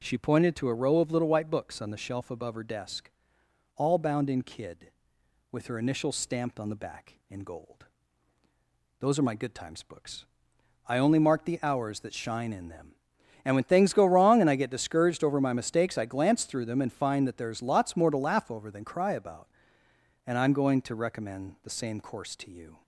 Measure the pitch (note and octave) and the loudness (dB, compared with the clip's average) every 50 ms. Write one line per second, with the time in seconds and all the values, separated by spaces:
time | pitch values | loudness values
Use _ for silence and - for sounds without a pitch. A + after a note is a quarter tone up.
0 | - - C3 A#2 - - D3+ D#3 E3+ F3 D#3+ - C#3+ B2+ A#2 A#2 B2+ C3+ D#3 E3 | -4 -4 -6 -2 2 4 4 4 4 4 2 0 -2 -2 -2 0 2 2 4 4
1 | E3 D3+ D#3+ E3 E3 D#3 D#3 D#3 D#3+ D#3 E3 C3+ - - - - A#2 G#2 G#2+ G#2+ | 2 2 2 0 2 2 2 0 0 0 -4 -4 -4 -6 -12 -10 -8 -8 -8 -10
2 | - - B2+ B2 A#2+ - B2+ A#2 A#2+ A#2+ A2 A2+ A2 A2 A2+ G#2 F#2 - - - | -8 -6 -6 -6 -6 -8 -10 -8 -8 -10 -8 -10 -10 -8 -10 -10 -10 -10 -12 -14
3 | _ - _ _ _ _ _ _ _ _ _ _ _ _ _ - C#3+ D#3+ F3 F3 | _ -16 _ _ _ _ _ _ _ _ _ _ _ _ _ -2 0 2 2 2
4 | D#3+ D#3 C#3+ D3 C#3+ C#3 C3 B2+ B2 - - - A2 F2+ E2+ _ - - _ _ | 2 0 0 0 0 0 0 -2 -2 -4 -12 -12 -12 -12 -12 _ -20 -20 _ _
5 | _ _ _ _ _ _ _ _ _ _ - B2 - - A#2+ A2+ A2+ B2+ C#3 - | _ _ _ _ _ _ _ _ _ _ -12 -12 -10 -8 -6 -4 -2 -2 -2 -2
6 | - D3 - - - _ C3 B2 A#2+ A#2+ _ - G#2+ G#2 G#2 G2+ G2 F2 D#2+ - | -4 -4 -4 -4 -6 _ -6 -4 -4 -6 _ -8 -8 -8 -8 -8 -10 -14 -14 -16
7 | _ - _ _ _ _ G2+ G2 G2 F#2 F2 D#2+ D2+ _ - _ - _ _ _ | _ -20 _ _ _ _ -16 -14 -12 -12 -14 -14 -16 _ -20 _ -20 _ _ _
8 | _ _ _ _ _ _ _ _ _ _ _ _ _ _ _ _ _ _ _ _ | _ _ _ _ _ _ _ _ _ _ _ _ _ _ _ _ _ _ _ _
9 | B2 C3+ C#3+ D3 C#3+ A#2+ A2 G#2+ C3 A2+ _ - F#2+ E2 F#2 - - _ - - | -2 0 2 2 0 0 0 -4 -8 -10 _ -14 -16 -16 -16 -18 -18 _ -20 -20
10 | _ - - - - _ _ _ _ _ _ _ _ _ _ _ _ - A#2+ B2+ | _ -18 -18 -18 -18 _ _ _ _ _ _ _ _ _ _ _ _ -2 0 2
11 | C3+ D3 D#3+ D#3+ D#3 D#3 D#3+ D#3 - F3+ E3+ - - D3 C#3 B2+ A#2 G#2+ G#2 - | 4 4 6 6 6 6 4 2 0 -6 -6 -2 -2 -2 -2 -2 -4 -6 -8 -10
12 | - G#2+ - - - B2 A2+ A#2 A#2 A2+ G#2 F#2 F2 E2 E2 D2+ D2+ D2+ _ _ | -12 -12 -12 -8 -6 -6 -4 -4 -4 -6 -8 -8 -12 -14 -16 -18 -20 -20 _ _
13 | _ _ _ _ _ _ _ _ _ C3+ C3 C3+ B2+ - F#3 F#3 G3+ F#3 - G#3+ | _ _ _ _ _ _ _ _ _ 0 2 2 4 4 6 6 6 6 6 6
14 | G3 F#3 F3+ F#3 F#3 G#3 A#3+ A#3+ F#3 D3+ C#3 C3 C#3 B2+ C3 A#2+ - - - E3 | 6 8 8 8 8 8 8 8 6 4 4 2 0 -4 -4 -8 -6 0 2 4
15 | E3+ F3 E3 - D#3+ D3 C#3 C#3+ C3+ B2+ A#2+ A#2+ A2+ - - E3 F3+ F3+ - C#3+ | 4 4 2 2 0 0 2 2 0 0 0 -2 -4 0 2 2 2 2 0 -4
16 | A#2 A#2 - C3+ D#3 G3 A#3+ - - - - C3 A#2+ A2+ A#2+ C3+ C3+ A#2 - - | -4 -4 -2 0 2 2 2 2 -2 -6 -4 -6 -4 -2 -2 -2 -2 -2 -2 -2
17 | D3 C#3 C#3 C#3 C#3 B2+ - - B2 A2+ A2 - B2 B2 D3+ G3+ A#3+ - - F3 | -2 0 2 0 0 0 -2 -4 -8 -8 -6 -6 -4 0 2 2 2 0 0 2
18 | E3 D#3+ D3 C3+ C3+ D#3 G3 A3 - - A#2+ A2 G#2 G#2+ G2 G2+ G#2+ - - E3+ | 2 2 2 0 -2 0 0 -2 -2 -4 -12 -10 -10 -12 -14 -12 -14 -12 -6 -4
19 | F3+ G3+ F3 A#2 F#2+ F#2+ E2 D#2+ - _ _ _ _ _ _ _ _ _ _ _ | -4 -2 -2 -4 -6 -12 -16 -16 -20 _ _ _ _ _ _ _ _ _ _ _
20 | _ _ _ _ _ B2 B2 B2 B2+ C3+ C#3+ C#3+ C#3 C#3 C#3 C3 - - A#2+ A2 | _ _ _ _ _ -4 -2 2 2 2 2 2 2 2 2 2 0 -4 -6 -4
21 | A#2 A2+ - - G#2+ G2+ F#2+ G2 G2 F#2+ - _ _ - - - B2+ A2+ G#2+ G#2 | -4 -6 -6 -8 -10 -10 -10 -10 -12 -14 -16 _ _ -12 -10 -8 -8 -6 -8 -8
22 | - - - G#2 F2+ - - _ - G#2 F2+ F2 E2 D#2 D#2+ _ _ | -10 -10 -12 -12 -12 -14 -14 _ -16 -18 -18 -18 -18 -20 -20 _ _